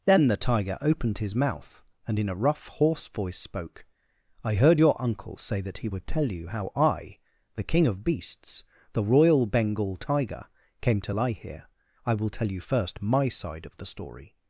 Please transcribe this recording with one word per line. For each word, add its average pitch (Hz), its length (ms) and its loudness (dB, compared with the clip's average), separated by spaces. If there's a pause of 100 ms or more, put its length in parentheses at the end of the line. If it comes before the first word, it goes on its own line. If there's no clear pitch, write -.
Then 185 220 6
the 107 100 4
Tiger 101 440 2
opened 143 380 0
his 101 160 -4
mouth, 117 480 -4 (240)
and 107 100 0
in 104 120 0
a 92 60 -4
rough, 127 320 0
hoarse - 400 0
voice 92 320 -4
spoke: - 460 -8 (580)
"I 107 120 0
heard 147 260 6
your 156 200 4
uncle 120 360 -4
say - 240 -4
that 95 180 -8
he 113 100 -6
would 95 200 -6
tell 151 240 2
you 85 180 -8
how 104 280 -6
I, 131 420 -2 (380)
the 104 80 -4
king 165 220 4
of 101 180 -2
beasts, - 600 -4 (280)
the 110 120 0
Royal 135 420 6
Bengal 104 500 0
Tiger 143 500 -4 (340)
came 110 220 2
to - 100 -6
lie 113 220 0
here. - 360 -12 (380)
I 117 80 0
will 107 160 -2
tell 104 220 -2
you 92 80 -6
first 104 420 -4
my 131 260 0
side 82 380 -8
of - 120 -16
the 101 80 -12
story. 69 500 -14 (140)